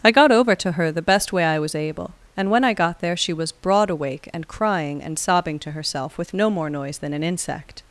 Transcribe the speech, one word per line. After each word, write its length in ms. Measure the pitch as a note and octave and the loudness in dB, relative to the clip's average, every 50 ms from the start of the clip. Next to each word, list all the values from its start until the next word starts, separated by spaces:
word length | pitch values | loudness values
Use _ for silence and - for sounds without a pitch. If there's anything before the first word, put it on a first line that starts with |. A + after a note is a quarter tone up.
| - | 4
I 60 | A3 | 6
got 220 | A3+ C4+ D4 D4 | 8 8 8 8
over 240 | A#3 A3+ B3 A#3 F#3+ | 8 6 6 4 2
to 180 | F3+ - F#3 D#3+ | 2 0 -4 0
her 180 | E3+ E3+ D#3+ | 0 0 0
the 120 | D3+ E3 D#3+ | 0 -2 2
best 280 | - F#3+ G3+ - - | 2 2 2 2 -2
way 120 | - F3+ E3+ | -2 0 2
I 160 | D#3+ D#3 D#3 | 2 2 0
was 160 | D3+ D#3 - | -2 -2 -4
able, 400 | D3+ D3+ D#3 D#3 - E3+ - - _ - _ _ | -4 -6 -6 -6 -8 -10 -12 -12 _ -20 _ _
and 140 | - F#3+ G3 | -4 0 2
when 140 | G#3+ A#3+ C4 | 2 2 2
I 100 | B3 G#3+ | 2 2
got 280 | - C#3 E3+ F3 - | 2 0 -2 0 -4
there 140 | - E3+ F3 | -4 -4 -2
she 180 | E3+ - - E3+ | -2 -2 -4 -2
was 180 | D#3 E3 D#3+ | -4 -4 -6
broad 400 | - _ - F3+ G3 G3+ G#3+ F#3+ | -8 _ 0 2 4 4 4 2
awake, 360 | F3 D3+ D3 C#3 C3 C#3+ - - - | -2 -4 -4 -6 -6 -8 -12 -12 -10
and 140 | E3 D#3 | -10 -10
crying 560 | - - - A3 G#3+ G3 F3 D3+ C#3+ C#3+ C#3+ - | -12 -6 -2 0 0 0 0 -2 -4 -6 -8 -8
and 160 | D#3 D#3+ - | -6 -6 -4
sobbing 400 | - - F3+ F3 F3+ F3+ D3+ D3 | 0 2 2 2 2 0 -8 -6
to 120 | - D#3 | -8 -8
herself 460 | D3 D#3 D3 - - C#3+ C3 D3+ - | -10 -6 -6 -6 -6 -6 -8 -8 -6
with 160 | - F3 - - | -8 -8 -6 0
no 160 | F#3 G#3+ A3 | 0 0 2
more 220 | G#3 F3 D#3 D3+ | 0 -2 -4 -4
noise 260 | D3 C#3+ C#3 C#3 C#3+ | -6 -6 -6 -8 -8
than 160 | - - D3 D3 | -8 -8 -6 -4
an 100 | D3 D#3 | -4 -2
insect. 560 | E3+ F3+ E3+ - - C3+ E3 - - - - _ _ | -2 -2 -4 -4 -6 -8 -8 -10 -16 -20 -20 _ _